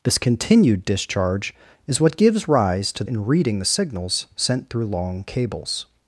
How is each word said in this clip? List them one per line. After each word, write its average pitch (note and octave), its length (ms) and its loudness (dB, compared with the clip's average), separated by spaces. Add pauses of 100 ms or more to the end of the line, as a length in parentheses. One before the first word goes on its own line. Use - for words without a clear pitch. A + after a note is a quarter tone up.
This - 140 0
continued A#2+ 640 4
discharge G2 680 -2 (340)
is C3 120 -2
what D#3 180 2
gives A3 300 4
rise G2+ 460 2
to - 100 -6
in G#2 220 -4
reading B2+ 340 2
the F#2 60 -4
signals G2 600 -4 (100)
sent B2+ 320 -2
through A#2 180 -4
long F#2 380 -4
cables. F#2+ 640 -6 (200)